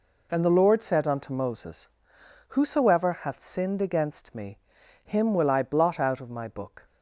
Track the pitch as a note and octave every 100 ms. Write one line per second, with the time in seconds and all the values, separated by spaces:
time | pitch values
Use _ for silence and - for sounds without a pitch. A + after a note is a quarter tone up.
0 | _ _ _ E3+ E3+ F3 G3 G#3+ - E3
1 | D3+ C#3 - C3 B2+ A2+ E2+ - - _
2 | _ _ - - _ - C#4+ D4+ A#3+ E3+
3 | F3+ E3+ D3 - - - F#3 G3 G3 E3
4 | D3+ - - A#2 G2+ G2 _ _ - _
5 | _ G#3 A3 G3 D3 C3+ B2+ D3 E3+ E3
6 | C3+ C3 B2 A#2+ A2+ G2+ G2 - _ _